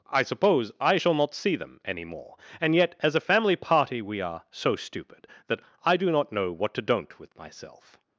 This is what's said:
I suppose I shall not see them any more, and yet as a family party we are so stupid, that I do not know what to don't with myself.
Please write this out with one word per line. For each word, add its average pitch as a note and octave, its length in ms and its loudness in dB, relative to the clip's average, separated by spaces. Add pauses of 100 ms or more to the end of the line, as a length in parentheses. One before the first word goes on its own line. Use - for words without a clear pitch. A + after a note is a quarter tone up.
I C3+ 140 0
suppose B2 560 2
I E3+ 180 2
shall F3 180 2
not D3 220 0
see F#3+ 200 0
them C2+ 300 -12
any F2+ 180 -6
more, E2 320 -12 (240)
and D#3+ 140 2
yet E3+ 280 2
as D3+ 140 0
a D#3 40 2
family G3+ 360 2
party C3+ 460 0
we G2+ 200 -6
are E2+ 280 -6
so - 260 -2
stupid, - 520 -14 (200)
that A2 120 -2 (240)
I F3 140 4
do F3+ 120 0
not D3 220 0
know G2 200 -2
what F2+ 240 -4
to B2+ 60 -2
don't G#2 380 -2
with - 180 -20
myself. - 640 -20 (180)